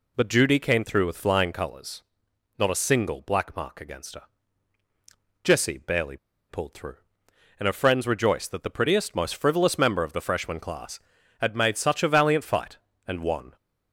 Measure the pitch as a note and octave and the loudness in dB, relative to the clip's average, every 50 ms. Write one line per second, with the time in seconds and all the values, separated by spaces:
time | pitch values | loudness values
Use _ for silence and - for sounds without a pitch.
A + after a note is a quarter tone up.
0 | _ _ _ - A#2+ G2+ G#2+ A#2+ C3 C3+ C#3+ C#3 - - B2 A2+ A2 - - G#2 | _ _ _ -2 -2 2 4 4 4 4 4 0 2 2 0 0 0 0 2 2
1 | F#2 E2+ E2 - - G2+ F#2+ F#2+ F#2 F2 E2+ - F#2 C#2+ B1 C2 - - - - | 2 2 -2 -2 0 2 4 4 2 0 0 -4 -6 -6 -6 -14 -16 -16 -16 -16
2 | _ _ _ _ _ _ _ _ _ _ _ - G#2+ F#2+ F2+ - - - C3+ B2 | _ _ _ _ _ _ _ _ _ _ _ 0 0 0 0 -2 2 2 2 2
3 | G#2 E2 D2 C2+ - - G2+ F#2+ - - - - D2 C2+ - - D#2 C#2+ C#2 C2 | 2 -2 -6 -8 -4 0 0 0 0 -2 -8 -10 -10 -10 -12 -18 -16 -16 -14 -16
4 | - - - - - _ _ _ _ _ _ _ _ _ _ _ _ _ _ _ | -14 -16 -16 -18 -20 _ _ _ _ _ _ _ _ _ _ _ _ _ _ _
5 | _ - _ _ _ _ _ _ _ - E3+ - - - D2 C2 _ - F2 F2 | _ -20 _ _ _ _ _ _ _ 2 2 2 2 -4 -6 -8 _ -2 -2 -2
6 | D#2+ C#2 C2+ - _ _ _ _ _ _ - - D#2+ C#2+ _ - - C#2+ - _ | -2 -4 -8 -16 _ _ _ _ _ _ -10 -10 -10 -10 _ -14 -14 -14 -14 _
7 | _ _ _ _ _ _ _ _ _ _ _ _ G#2 G2 F#2+ - - C3+ C3 B2+ | _ _ _ _ _ _ _ _ _ _ _ _ -2 -2 0 2 4 4 4 4
8 | A#2+ A#2+ A#2 G2 A#2 G#2+ F2+ - - - - F2+ - F2 _ - A#2 C#3+ F#3 G#3+ | 2 0 0 2 4 2 2 2 -4 -8 -10 -8 -8 -8 _ -2 0 2 2 0
9 | - - - - E2+ - - - - C#3+ D#3 F3 F3 F3 - - C#3 B2 G2+ F2 | -2 -2 -2 -2 -2 -2 -4 0 0 0 2 4 2 2 4 2 2 2 2 0
10 | E2 D2+ - E2+ - - F#2 F2 - - E2+ D#2+ - F#2+ E2 C#2 B1 - - - | -2 -2 -4 -6 -2 -2 -2 -2 -4 -6 -8 -8 -8 -10 -10 -10 -12 -14 -16 -18
11 | _ _ _ _ _ _ _ _ A#2 A2+ G#2 A#2 A2+ A2+ G#2+ - - D3 D3 - | _ _ _ _ _ _ _ _ -4 -4 0 2 0 0 0 0 0 0 0 2
12 | - D#3 D3 D3+ D3+ D3+ D3+ D#3 - - - E2+ - - - _ _ _ _ _ | 0 4 4 4 6 4 2 0 0 0 -2 -2 -2 -6 -18 _ _ _ _ _
13 | _ - F#2 E2+ D#2+ E2 D#2+ D2 B1+ B1+ - _ _ _ _ _ _ _ | _ -8 -8 -4 -2 -2 -4 -4 -6 -16 -20 _ _ _ _ _ _ _